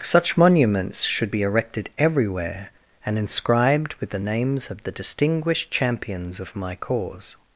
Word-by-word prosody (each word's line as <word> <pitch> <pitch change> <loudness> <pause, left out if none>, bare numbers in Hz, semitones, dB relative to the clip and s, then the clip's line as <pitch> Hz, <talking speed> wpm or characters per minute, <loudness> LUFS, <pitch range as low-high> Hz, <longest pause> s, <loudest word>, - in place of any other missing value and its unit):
Such 175 - +4
monuments 140 - +4
should 115 -3 +1
be 105 0 -2
erected 110 +1 -1
everywhere 100 - 0 0.3
and 105 0 -1
inscribed 120 +7 +2
with - - -8
the 100 -1 -4
names 125 +6 -1
of - - -11
the - - -6
distinguished 160 +2 0
champions 100 -8 -3
of 95 - -11
my 95 -2 -6
cause. - - -5
115 Hz, 145 wpm, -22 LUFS, 100-145 Hz, 0.3 s, Such